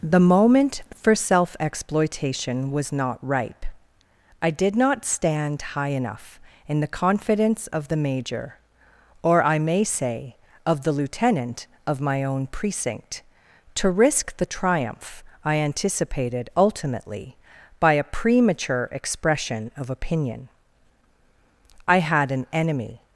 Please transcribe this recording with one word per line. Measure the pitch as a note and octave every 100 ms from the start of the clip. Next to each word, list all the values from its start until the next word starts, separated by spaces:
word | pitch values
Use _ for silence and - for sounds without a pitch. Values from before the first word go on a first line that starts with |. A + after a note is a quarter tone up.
The | D#3+ F3+
moment | F3+ F#3 A3+ C4 C#4 - -
for | - -
self | G#3+ - F3+ F3 -
exploitation | D#3 - - D3+ D#3 - C#3 B2+ - B2+ C3+
was | C#3+ C#3
not | C#3+ C3 A2+
ripe; | C3 C3+ A2 - - - _ _ _ _ _ _
I | E3
did | D3+ F#3+
not | G#3+ C4 C4
stand | - - E3 D3+ D3 D3
high | - C#3+ C#3+
enough | C3+ A#2+ G#2 - - - - -
in | D3
the | D3+
confidence | - F3+ G3+ - G#3 A3 A3 -
of | D#3+ D3
the | D#3
major, | D3 C3 A#2+ A#2 B2 - _ _ _ _ _ _
or, | E3 E3+
I | C#3+ D#3
may | D#3 F3+
say, | G#3+ - B2+ A#2 C3 - _ _
of | - D#3
the | D3+
lieutenant | C#3+ C#3 - A#3+ F3+ A#2+ A#2 - _
of | - C3+
my | C#3+ C#3
own | C3+ C3+ C3+
precinct, | - G#3 - B2+ G2+ _ - - _ _ _ -
to | - G3
risk | F3+ C4 D4 - -
the |
triumph | F3 - F#3 F3 A2+ - - - - -
I | D3+ D3+
anticipated | D3+ - G3+ - D#3+ - B2 B2 A#2 -
ultimately | G3+ - C#3+ A2+ - G#2 C3 - _ - - _
by | E3
a | D3
premature | C#3+ - A3+ B3 A#3 E3 - B2+ A#2+
expression | - - - E3 D3 - A2+ A2 -
of | C3
opinion. | C3 - E3 C#3 A2+ C3 _ _ _ _ _ _ _ _ _ _ _ _ -
I | - F#3
had | D#3 D#3 C3+
an | C3 B2
enemy | D#3+ D#3+ C#3+ G#2+ A2+ _